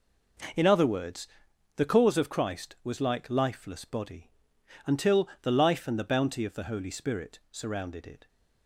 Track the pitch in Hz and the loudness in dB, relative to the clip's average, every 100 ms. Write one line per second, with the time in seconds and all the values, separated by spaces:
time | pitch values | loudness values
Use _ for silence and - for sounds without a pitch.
0 | _ _ _ _ - - 175 202 143 95 | _ _ _ _ -8 2 4 6 4 2
1 | 87 - - _ _ _ _ - 143 220 | -4 -10 -18 _ _ _ _ -6 2 4
2 | 233 160 147 - 110 87 - - 120 117 | 4 2 -2 -2 -4 -6 -14 -12 -8 -2
3 | 135 123 - 127 131 - - 87 - 117 | -2 -2 -2 0 0 -4 -14 -14 -8 -8
4 | 104 87 - _ _ _ _ - - 139 | -8 -12 -20 _ _ _ _ -12 -2 0
5 | 202 196 185 - 127 123 160 165 - 113 | 4 2 2 -4 0 4 4 2 -2 -4
6 | 107 131 135 - 107 - 101 107 95 - | 0 0 0 -2 -6 -6 -8 -6 -8 -8
7 | 139 107 78 - _ - 113 104 92 85 | -6 -6 -8 -16 _ -12 -6 -6 -6 -10
8 | - 80 _ _ _ _ | -16 -20 _ _ _ _